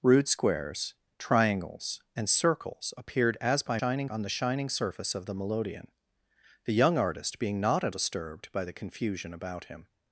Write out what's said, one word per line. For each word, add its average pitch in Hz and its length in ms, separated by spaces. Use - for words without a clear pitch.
Rude 135 240
squares, 76 680
triangles, 107 800
and 110 120
circles - 720
appeared 117 420
as 131 220
by 117 180
shining 127 340
on 110 140
the 98 120
shining 135 340
surface - 440
of 95 140
the 101 80
melodeon, 101 560
the 113 80
young 143 240
artist 85 400
being 101 240
not 123 220
at - 100
disturbed - 600
by 95 120
the 87 100
confusion 95 600
about 87 300
him. 80 240